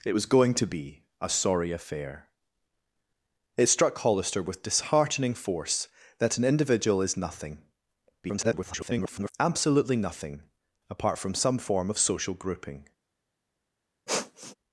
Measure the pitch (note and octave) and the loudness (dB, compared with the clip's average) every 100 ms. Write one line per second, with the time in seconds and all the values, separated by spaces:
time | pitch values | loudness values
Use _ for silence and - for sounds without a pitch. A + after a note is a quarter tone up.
0 | A#2 G#2 G#2 C3 B2 B2 G2 F2 C#2 D2+ | 0 0 6 6 6 4 -2 -4 -8 -16
1 | _ _ F#2 - G2+ F2+ E2+ E2+ - D2+ | _ _ -4 0 2 2 0 -4 -6 -8
2 | C#2 D2 _ _ _ _ _ _ _ _ | -8 -12 _ _ _ _ _ _ _ _
3 | _ _ _ _ _ - A#2+ - D#3+ - | _ _ _ _ _ 2 2 4 2 2
4 | A#2+ G2 F2+ G2+ F2+ F#2 G#2+ - - D3+ | 2 2 0 -2 -4 -6 -2 -2 2 2
5 | D3 - B2+ A#2 - E2+ D2+ - - _ | 2 0 -2 -2 -4 -4 -2 -4 -6 _
6 | - _ A#2 - B2 D3+ C#3 A#2 A2 F#2+ | -20 _ 0 2 2 2 2 2 2 2
7 | F#2+ - F2 - D2+ D2+ _ _ _ _ | 0 -2 -6 -8 -12 -12 _ _ _ _
8 | _ _ F3+ G3+ A3+ F#3+ F#3 - - A#2+ | _ _ -6 0 0 -2 -6 -10 -4 -2
9 | - - G2+ - D#3 - D#3 C#3+ C3 B2 | -2 -6 -8 0 0 2 4 4 4 0
10 | F#2+ - D2+ C#2+ - _ _ _ _ - | 0 -6 -10 -10 -16 _ _ _ _ -2
11 | G#2+ E2 G2 F#2 C3 B2+ - F#2+ F#2 G#2+ | -2 0 -4 0 0 0 0 0 0 0
12 | - F2+ - F#2 F#2+ F2 - C#2+ C#2+ _ | 0 0 -4 -4 -6 -6 -8 -14 -16 _
13 | _ _ _ _ _ _ _ _ _ _ | _ _ _ _ _ _ _ _ _ _
14 | - - - - - - _ | -4 -4 -4 -16 -20 -20 _